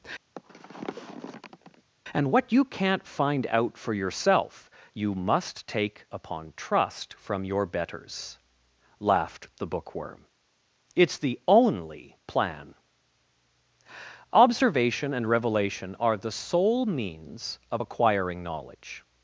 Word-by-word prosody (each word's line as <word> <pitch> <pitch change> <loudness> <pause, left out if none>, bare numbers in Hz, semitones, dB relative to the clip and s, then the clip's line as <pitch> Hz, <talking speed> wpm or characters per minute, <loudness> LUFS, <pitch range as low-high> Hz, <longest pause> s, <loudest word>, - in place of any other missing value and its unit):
And 140 -2 +1
what 255 -2 +3
you 270 +4 +7
can't 190 -7 -1
find 140 -2 -1
out 115 +1 +1
for 115 - -4
yourself, 95 -2 +1 0.2
you 105 -1 -2
must 95 -1 -1
take 105 0 -3
upon 80 -2 -10
trust - - -1
from 95 -2 -6
your 100 +1 0
betters," 85 -2 -7 0.6
laughed - - 0
the - - -6
Bookworm. - - -9 0.7
"It's 180 -2 +5
the 135 -5 -3
only 115 - +4
plan. - - -3 1.6
Observation 165 - +5
and 115 -3 -2
Revelation 105 -5 0
are 115 0 +1
the 110 +3 -6
sole 210 - +1
means 100 - -6
of - - -1
acquiring 95 -6 +1
knowledge." 85 -3 -11
115 Hz, 105 wpm, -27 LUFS, -, 1.6 s, you